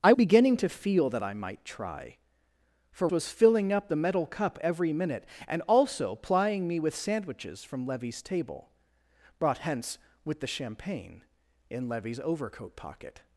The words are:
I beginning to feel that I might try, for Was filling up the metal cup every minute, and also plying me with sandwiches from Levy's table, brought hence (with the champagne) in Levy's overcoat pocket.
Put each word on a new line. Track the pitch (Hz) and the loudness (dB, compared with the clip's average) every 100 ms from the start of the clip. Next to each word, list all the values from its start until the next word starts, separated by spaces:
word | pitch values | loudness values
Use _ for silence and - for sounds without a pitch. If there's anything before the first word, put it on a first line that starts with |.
I | 190 | 8
beginning | 240 196 220 262 240 | 8 8 8 8 4
to | 185 | 0
feel | - 202 190 135 | -2 2 4 4
that | 113 | 0
I | 101 | -4
might | 104 95 - | -6 -10 -10
try, | - - 95 71 60 - _ _ _ _ _ _ _ | -16 -10 -8 -8 -14 -20 _ _ _ _ _ _ _
for | - 175 | -4 0
Was | 170 - | 0 -4
filling | - 226 226 196 | 6 6 6 2
up | 202 202 | -2 0
the | |
metal | 151 170 185 165 | 0 0 0 -4
cup | - 208 - | -4 -4 -2
every | 165 170 170 | -4 0 -2
minute, | 156 180 120 - - - | 0 -2 -4 -10 -20 -8
and | 165 - | -6 4
also | 233 277 - 104 110 | 4 4 -2 -6 -6
plying | - 185 208 202 175 | 0 0 2 -2 -2
me | 170 | -2
with | 156 - | -2 -4
sandwiches | - 214 185 - 90 82 | -4 -4 -6 -10 -12 -14
from | - 131 127 | -10 -8 -6
Levy's | 131 120 117 | -6 -6 -10
table, | - 185 135 73 - _ _ _ _ _ - _ | -6 -6 -6 -10 -16 _ _ _ _ _ -20 _
brought | 156 123 | -2 0
hence | 165 131 - - _ _ | -4 -6 -6 -12 _ _
(with | 156 151 | -8 -6
the | 131 | -6
champagne) | - 123 110 190 170 90 117 _ _ _ _ _ | -8 -8 -10 -8 -8 -10 -20 _ _ _ _ _
in | 117 123 | -8 -6
Levy's | 117 107 117 | -6 -6 -6
overcoat | 156 160 120 - 95 | -4 -4 -6 -10 -16
pocket. | - 73 69 - - _ | -14 -16 -14 -18 -18 _